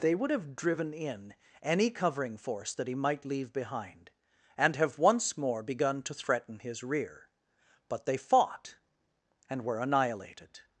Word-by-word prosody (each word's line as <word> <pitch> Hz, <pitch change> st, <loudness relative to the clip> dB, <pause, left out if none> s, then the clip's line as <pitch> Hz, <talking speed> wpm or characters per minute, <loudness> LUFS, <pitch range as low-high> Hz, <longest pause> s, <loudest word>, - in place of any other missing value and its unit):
They 160 Hz, +1 st, +5 dB
would 280 Hz, -, -1 dB
have 160 Hz, -, -2 dB
driven 165 Hz, 0 st, -1 dB
in 125 Hz, -11 st, -8 dB, 0.3 s
any 190 Hz, +10 st, +3 dB
covering 140 Hz, -, -1 dB
force 105 Hz, 0 st, -5 dB
that -, -, -5 dB
he 125 Hz, -, -3 dB
might 140 Hz, +1 st, 0 dB
leave 135 Hz, -3 st, -5 dB
behind, 125 Hz, -4 st, -7 dB, 0.5 s
and 155 Hz, 0 st, +5 dB
have 150 Hz, -3 st, +2 dB
once 225 Hz, +7 st, +5 dB
more 125 Hz, -6 st, -1 dB
begun 135 Hz, +3 st, 0 dB
to 150 Hz, -, -5 dB
threaten 120 Hz, -6 st, -1 dB
his 120 Hz, 0 st, -8 dB
rear. 145 Hz, +4 st, -4 dB, 0.6 s
But -, -, -6 dB
they -, -, +2 dB
fought -, -, +3 dB, 0.7 s
and 135 Hz, -2 st, -5 dB
were 110 Hz, -1 st, -2 dB
annihilated. 125 Hz, -6 st, -1 dB
135 Hz, 155 wpm, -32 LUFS, 120-160 Hz, 0.7 s, They